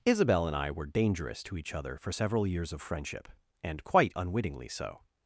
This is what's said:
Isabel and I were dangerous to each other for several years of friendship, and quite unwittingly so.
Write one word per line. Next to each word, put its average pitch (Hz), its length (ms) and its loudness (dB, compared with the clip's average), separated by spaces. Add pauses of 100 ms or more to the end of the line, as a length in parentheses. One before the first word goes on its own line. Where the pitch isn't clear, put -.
Isabel 123 440 6
and 78 80 -2
I 71 160 2
were 76 160 -4
dangerous 85 560 0
to - 140 -8
each - 180 -8
other 67 200 -6
for - 160 -8
several 107 380 0
years 85 260 -2
of 76 80 -8
friendship, - 480 -8 (360)
and 156 200 -6
quite 165 300 4
unwittingly 90 540 -4
so. - 320 -8 (240)